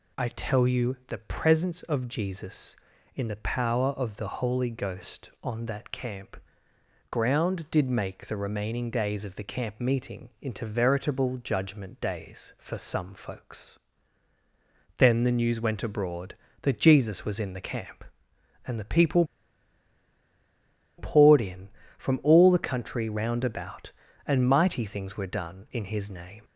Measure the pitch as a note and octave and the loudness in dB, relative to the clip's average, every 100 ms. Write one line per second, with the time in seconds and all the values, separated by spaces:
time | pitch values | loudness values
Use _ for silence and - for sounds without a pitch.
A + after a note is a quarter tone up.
0 | _ - B2 - - C3 B2 B2 A#2+ C3 | _ -4 -4 -4 0 4 4 2 0 -2
1 | - A2 _ - D#3+ D#3+ F3+ E3+ - C#3+ | -8 -10 _ 0 4 4 2 -6 -4 -4
2 | B2 - G2 F#2+ A2+ - - - _ _ | -2 -4 -4 -4 -10 -8 -10 -10 _ _
3 | _ - A#2 G#2 - - A#2+ A#2+ C3+ C#3 | _ -6 -6 -4 -4 -2 0 2 0 0
4 | A#2+ G2+ G2+ - B2 B2+ B2 A2+ G2+ F#2 | -6 -4 -8 -2 -2 0 -2 -2 -6 -6
5 | - - - _ - A2+ A2+ G#2+ - - | -10 -12 -16 _ -6 -4 -6 -8 -10 -10
6 | A#2+ G2 F#2+ - - _ _ _ _ _ | -8 -8 -12 -18 -20 _ _ _ _ _
7 | _ A#2+ A2+ C#3+ F3 F#3 D#3 D#3 C3 A#2+ | _ 0 2 2 2 -2 0 2 2 0
8 | F#2+ - - G#2 G2+ G#2 G#2+ A#2+ A#2+ A#2 | -2 -6 -6 -4 -2 -2 -2 -4 -2 0
9 | G#2 G#2 G2+ - G#2 - A2+ - B2 C3+ | 0 -2 -6 -8 -8 -6 -6 -2 0 0
10 | - G2+ G2+ _ C3+ G#2+ A2 G#2+ B2 C#3 | -2 -14 -14 _ -8 -6 -4 2 2 2
11 | - C3 B2+ B2+ - G2 G2 G2+ F#2+ A2 | 0 0 -2 -2 -4 -4 -4 -8 -12 -4
12 | G#2+ F2 - A2+ - - - G#2+ - G#2 | -4 -4 -10 -14 -16 -16 -10 -4 -2 -2
13 | F#2 F#2+ - F#2+ _ - - - _ _ | -6 -12 -12 -14 _ -14 -14 -18 _ _
14 | _ _ _ _ _ _ _ _ _ - | _ _ _ _ _ _ _ _ _ 4
15 | B2+ A#2 B2 B2 A#2 A2+ A2+ G#2+ A2+ G#2+ | 4 6 2 2 0 0 -2 -2 -4 -4
16 | F#2 F2 F2+ - _ _ C#3+ B2+ D#3+ D3+ | -4 -6 -10 -16 _ _ -4 4 6 6
17 | A2+ G2+ - G#2 G2 F#2 - A#2+ F#2 - | 4 -4 -4 -4 -4 -6 -8 -8 -10 -16
18 | - _ _ _ _ _ - A#2 G#2 E3 | -20 _ _ _ _ _ -8 -6 0 4
19 | E3+ F3 E3 _ _ _ _ _ _ _ | 6 4 2 _ _ _ _ _ _ _
20 | _ _ _ _ _ _ _ _ _ - | _ _ _ _ _ _ _ _ _ -12
21 | - D3+ D3 D3 G2 F#2 G2 - - - | 2 8 10 8 4 -8 -14 -20 -20 -8
22 | - C3 D3 E3 F#3 F3+ - B2+ - B2 | -2 0 6 8 8 6 0 -4 -4 -4
23 | A2 G#2 A2+ A#2+ B2 A2 F2+ - - _ | -2 -2 -2 0 -2 -4 -10 -12 -18 _
24 | _ _ - C3+ B2 C#3 F3+ - G#2 G2+ | _ _ 0 2 4 4 4 0 -6 -6
25 | F#2+ - F#2+ G2 E2 F#2 G#2 A#2+ F#2 G#2+ | -6 -6 -4 -4 -6 -12 -8 -8 -4 -4
26 | G2+ F2+ F2 G#2 - | -4 -10 -12 -16 -20